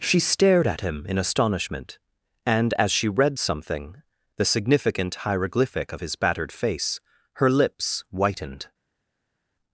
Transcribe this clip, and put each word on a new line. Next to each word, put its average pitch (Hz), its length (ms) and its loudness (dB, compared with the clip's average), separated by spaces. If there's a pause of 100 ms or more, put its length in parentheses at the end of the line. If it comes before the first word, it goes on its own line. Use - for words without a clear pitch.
She - 180 2
stared 180 480 4
at 90 140 -2
him 78 260 -4
in 95 100 -2
astonishment, 92 800 -2 (460)
and 113 280 2
as 104 180 2
she - 160 -2
read 131 320 2
something 76 640 -6 (360)
the 104 80 2
significant 110 680 2
hieroglyphic 95 760 -2
of 76 80 -10
his 80 160 -8
battered 85 380 -2
face, - 480 -4 (340)
her 131 160 2
lips - 640 0
whitened. 92 560 -2 (1040)